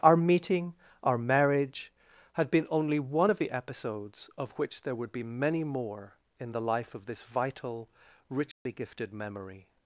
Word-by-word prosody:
Our 160 +1 +12
meeting, 175 +1 +4 0.3
our 125 - +4
marriage, 140 +3 +3 0.4
had 160 -5 +1
been 160 +1 +5
only 155 -1 +2
one 155 +8 +4
of 210 - +3
the - - 0
episodes 110 -5 -6
of - - -5
which - - -4
there 130 - -3
would 120 0 -6
be 125 - -5
many 145 +8 0
more 105 -8 -5 0.3
in 120 -3 -9
the 115 - -2
life 115 0 -1
of 100 - -12
this 115 -3 -8
vital, 125 -2 -4 0.4
richly 135 -2 -4
gifted 110 -3 -8
memory. 100 -3 -10
125 Hz, 165 wpm, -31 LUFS, 115-150 Hz, 0.4 s, Our